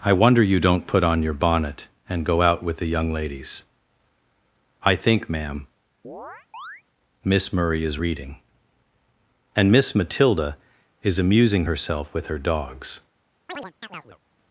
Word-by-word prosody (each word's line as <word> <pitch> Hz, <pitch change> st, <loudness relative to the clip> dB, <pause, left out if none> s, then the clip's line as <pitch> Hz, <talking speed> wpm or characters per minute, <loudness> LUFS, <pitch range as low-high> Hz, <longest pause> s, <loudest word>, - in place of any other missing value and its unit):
"I 100 Hz, -1 st, +4 dB
wonder 115 Hz, +5 st, +6 dB
you 95 Hz, -3 st, +3 dB
don't 90 Hz, -1 st, +2 dB
put 95 Hz, -3 st, +2 dB
on 85 Hz, -1 st, +2 dB
your 80 Hz, -1 st, -2 dB
bonnet 80 Hz, -1 st, -1 dB, 0.2 s
and 85 Hz, -4 st, -4 dB
go 85 Hz, 0 st, +1 dB
out 85 Hz, 0 st, +3 dB
with 85 Hz, -2 st, -4 dB
the 85 Hz, -, -5 dB
young 80 Hz, -1 st, -2 dB
ladies." 75 Hz, -4 st, -6 dB, 1.2 s
"I -, -, +4 dB
think, 115 Hz, -2 st, +1 dB
ma'am, 75 Hz, -3 st, -7 dB, 1.6 s
Miss 95 Hz, 0 st, +1 dB
Murray 80 Hz, -3 st, -1 dB
is 75 Hz, -1 st, -3 dB
reading; 75 Hz, -4 st, -6 dB, 1.2 s
and 100 Hz, -2 st, +5 dB
Miss 135 Hz, +5 st, +5 dB
Matilda 90 Hz, -, +1 dB, 0.5 s
is 100 Hz, -2 st, 0 dB
amusing 100 Hz, -1 st, +4 dB
herself 75 Hz, -2 st, -4 dB
with -, -, -6 dB
her 80 Hz, -, -5 dB
dogs." 70 Hz, -3 st, -5 dB
85 Hz, 130 wpm, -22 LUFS, 75-95 Hz, 1.6 s, wonder